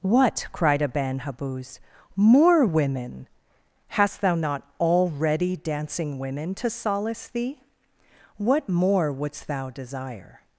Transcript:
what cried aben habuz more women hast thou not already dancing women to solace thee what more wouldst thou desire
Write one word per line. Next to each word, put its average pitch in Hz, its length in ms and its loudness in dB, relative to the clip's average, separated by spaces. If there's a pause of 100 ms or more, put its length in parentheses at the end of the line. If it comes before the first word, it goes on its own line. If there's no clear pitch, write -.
what 233 500 2
cried 147 300 2
aben 135 380 -2
habuz 131 600 -8 (360)
more 277 500 6
women 135 640 0 (600)
hast - 320 0
thou 180 140 2
not 151 280 -2 (180)
already 170 760 0
dancing 151 640 -4
women 143 360 -6
to 233 160 -2
solace 214 580 -4
thee 240 300 -6 (800)
what 208 320 0
more 180 440 2
wouldst 143 340 -6
thou 135 240 -6
desire 127 680 -10 (200)